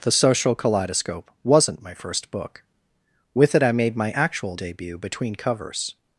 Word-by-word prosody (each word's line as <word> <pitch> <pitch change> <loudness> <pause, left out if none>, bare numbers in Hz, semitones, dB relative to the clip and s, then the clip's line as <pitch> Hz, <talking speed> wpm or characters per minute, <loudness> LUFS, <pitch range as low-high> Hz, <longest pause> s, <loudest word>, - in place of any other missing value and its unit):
The - - 0
Social 130 -3 +4
Kaleidoscope 95 -7 -2
wasn't 145 +5 +4
my - - -14
first - - -6
book. - - -10 0.7
With 145 +5 +5
it 160 - +5
I 125 -3 +5
made 115 0 0
my 110 0 -2
actual 140 - -2
debut 90 -1 -10
between 105 +2 -6
covers. 120 0 -5
115 Hz, 155 wpm, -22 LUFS, 95-130 Hz, 0.7 s, With